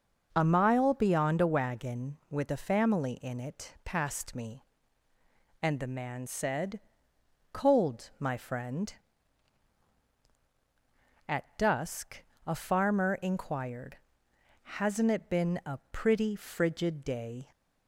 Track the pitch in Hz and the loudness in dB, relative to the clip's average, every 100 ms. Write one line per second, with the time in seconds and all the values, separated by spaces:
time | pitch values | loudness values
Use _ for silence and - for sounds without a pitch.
0 | _ _ _ 160 160 175 208 240 269 269 | _ _ _ 2 4 6 6 6 4 2
1 | 208 165 151 165 170 151 127 120 127 120 | 2 4 4 4 4 2 0 -4 -6 -6
2 | 131 143 _ 143 139 139 - 196 226 196 | -8 -10 _ -4 -2 -4 0 2 4 2
3 | 135 120 127 123 123 - - - - 175 | 0 -4 -8 -6 -8 -12 -18 -14 -6 -2
4 | 143 - - 127 113 123 _ _ _ _ | -2 -4 -8 -10 -10 -12 _ _ _ _
5 | _ _ _ _ _ _ 160 139 127 131 | _ _ _ _ _ _ -2 -2 -4 -6
6 | 127 123 127 - 139 139 190 208 _ _ | -6 -8 -8 -4 -2 -2 -4 -8 _ _
7 | _ _ _ _ _ - 277 269 160 113 | _ _ _ _ _ 2 6 6 4 -2
8 | - _ 143 123 - 123 123 175 208 - | -16 _ -4 -4 -4 -6 -4 -6 -6 -8
9 | _ _ _ _ _ _ _ _ _ _ | _ _ _ _ _ _ _ _ _ _
10 | _ _ _ _ _ _ _ _ _ _ | _ _ _ _ _ _ _ _ _ _
11 | _ _ - 143 - - 214 131 160 - | _ _ -4 -4 -4 0 2 2 -2 -10
12 | - - _ _ - 165 - 185 202 208 | -12 -18 _ _ -8 -6 0 2 4 2
13 | 185 196 185 185 - 143 127 120 135 - | 2 0 -2 -4 -4 -6 -4 -10 -14 -18
14 | _ _ _ _ _ _ - - 208 208 | _ _ _ _ _ _ -16 -2 -2 2
15 | 226 208 - 175 175 175 - 135 _ - | 2 2 0 0 2 0 -4 -10 _ 0
16 | 220 220 214 202 - - 170 165 170 151 | 2 4 2 -2 -10 0 0 2 -2 -2
17 | 135 120 117 123 131 _ _ _ | -6 -6 -6 -10 -14 _ _ _